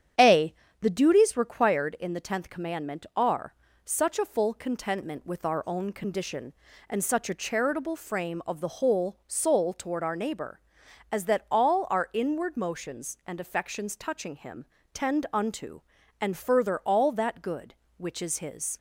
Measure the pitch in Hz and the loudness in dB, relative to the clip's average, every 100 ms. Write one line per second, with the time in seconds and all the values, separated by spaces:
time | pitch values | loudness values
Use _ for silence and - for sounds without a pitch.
0 | _ - 247 170 160 _ _ _ 214 175 | _ 8 10 10 4 _ _ _ 0 4
1 | 294 381 440 247 233 - 226 151 147 - | 6 8 6 4 -4 2 4 4 0 -4
2 | 180 175 - 190 175 180 170 170 147 147 | -6 -6 -4 -6 -6 -8 -6 -4 -6 -10
3 | - - 240 160 - _ _ _ - - | -6 0 2 2 -4 _ _ _ -8 0
4 | 320 - 403 - 214 233 262 240 - 196 | 0 0 -2 0 0 0 -6 -4 -2 -4
5 | 160 147 - 175 160 156 - 180 196 196 | -4 -10 -8 -4 -2 -2 -2 -4 -4 -6
6 | 190 185 175 147 120 _ _ - - 202 | -6 -6 -6 -8 -10 _ _ -20 -6 -4
7 | - 233 - - - 220 262 302 285 330 | 0 -2 -2 -6 -2 0 0 -2 -4 -8
8 | - 202 170 170 - 165 165 - 262 196 | -6 -4 -4 -6 -6 -6 -6 0 2 2
9 | 180 - _ - 320 254 170 - 175 170 | 0 -6 _ -2 2 4 2 -4 -6 -4
10 | 165 165 247 208 135 - _ _ - - | -2 -2 -4 -6 -10 -12 _ _ -20 -20
11 | - 214 185 202 _ 214 262 370 381 185 | -6 -4 2 0 _ 2 4 2 2 -2
12 | 170 214 262 302 349 294 180 160 - 120 | 0 -2 0 -2 -4 -2 -4 -4 -10 -10
13 | - - - 175 175 175 - - 208 - | -12 -12 -10 -10 -4 -4 -4 -8 -8 -8
14 | - 311 180 151 131 95 - _ _ - | -8 -8 -10 -10 -12 -14 -16 _ _ -4
15 | 269 294 262 208 214 - 117 78 _ _ | 0 0 0 -2 -2 -4 -12 -14 _ _
16 | _ _ 202 180 - 254 202 180 - 202 | _ _ -4 -4 2 2 2 -2 2 2
17 | 285 220 226 - 180 151 - _ _ _ | 2 2 -4 -4 -8 -8 -10 _ _ _
18 | 180 - 175 - 156 - - - | -10 -6 -6 -6 -8 -8 -8 -8